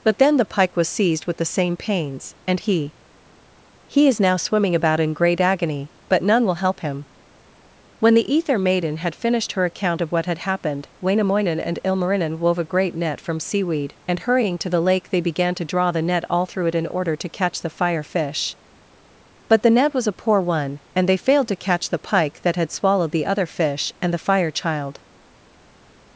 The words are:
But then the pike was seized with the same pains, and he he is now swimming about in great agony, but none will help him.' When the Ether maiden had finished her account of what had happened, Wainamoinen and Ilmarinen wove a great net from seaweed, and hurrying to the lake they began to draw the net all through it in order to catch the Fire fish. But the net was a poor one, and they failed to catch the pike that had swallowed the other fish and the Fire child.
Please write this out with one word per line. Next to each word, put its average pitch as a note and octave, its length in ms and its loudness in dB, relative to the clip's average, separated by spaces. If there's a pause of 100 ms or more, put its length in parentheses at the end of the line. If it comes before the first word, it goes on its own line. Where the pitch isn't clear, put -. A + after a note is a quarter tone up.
But A3 140 2
then D4 200 4
the A#3 80 4
pike - 300 0
was E3+ 140 0
seized E3+ 380 0
with E3+ 100 -4
the E3+ 80 -2
same F3 320 -2
pains, D3+ 580 -6 (120)
and F#3 120 0
he D#3 360 -2 (880)
he D4 220 4
is A#3+ 140 2
now F#3 160 4
swimming G3+ 360 0
about D#3+ 280 2
in D#3 120 0
great F3 280 2
agony, D#3+ 500 -2 (160)
but - 160 2
none A3+ 220 2
will F3+ 180 -2
help F#3+ 160 -2
him.' C#3+ 280 -6 (920)
When A3+ 140 6
the A3+ 200 4
Ether D4+ 240 2
maiden F#3 400 0
had E3 160 -4
finished A#3 380 -2
her F#3 140 0
account F3 340 -2
of E3 140 -2
what E3 120 0
had F3 140 -4
happened, D3+ 480 -4 (140)
Wainamoinen G3 580 0
and F3 240 -4
Ilmarinen F#3 560 -2
wove E3+ 180 2
a F3 60 -2
great F#3 320 -2
net E3 240 -4
from D#3+ 220 -6
seaweed, E3 540 -4 (120)
and F3 120 -2
hurrying A#3+ 400 0
to F#3+ 100 -6
the E3+ 100 0
lake F#3 300 0
they F#3 100 0
began F3 360 -2
to E3+ 100 -6
draw F3+ 260 -2
the D#3+ 100 -2
net F3 280 -2
all F3 160 0
through F3+ 240 -4
it E3 80 0
in E3 100 0
order F3 300 -2
to E3+ 140 -10
catch - 320 -4
the E3 80 -6
Fire E3+ 340 -2
fish. - 520 -4 (920)
But - 160 4
the - 80 6
net C#4 240 4
was A#3+ 100 -2
a G#3 80 0
poor G#3 260 2
one, D3+ 420 -2 (120)
and F#3 160 2
they F#3+ 80 4
failed C4+ 300 2
to F#3+ 80 -2
catch - 340 -2
the E3 100 -2
pike D#3+ 440 0
that E3+ 120 0
had E3+ 160 -2
swallowed F#3+ 400 0
the D#3+ 140 0
other F#3+ 220 -2
fish C#3+ 520 -2
and F3 140 0
the F3 100 -4
Fire F#3+ 280 0
child. D3 500 -6 (1120)